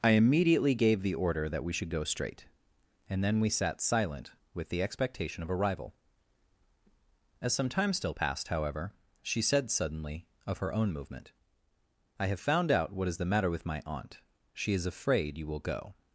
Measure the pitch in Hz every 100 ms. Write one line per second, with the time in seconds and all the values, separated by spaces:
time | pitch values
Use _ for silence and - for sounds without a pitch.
0 | 117 110 113 151 165 160 143 120 113 107
1 | 98 80 90 78 78 76 82 85 85 82
2 | 76 - 57 - - _ _ _ _ _
3 | _ 95 101 110 110 - 90 - - 117
4 | 95 71 - - _ 87 80 90 90 -
5 | - - 78 - 82 92 101 95 58 _
6 | _ _ _ _ _ _ _ _ _ _
7 | _ _ _ _ 123 - 127 - 202 180
8 | 90 - 73 67 - 82 76 71 92 -
9 | _ _ - 117 107 143 131 - 80 78
10 | 76 78 - _ - 95 92 107 107 76
11 | 67 64 - _ _ _ _ _ _ _
12 | _ - 98 98 - 160 170 107 80 95
13 | 92 82 90 104 92 85 82 76 76 73
14 | - - _ _ _ - - 95 90 -
15 | - 120 76 73 76 76 85 57 - -
16 | _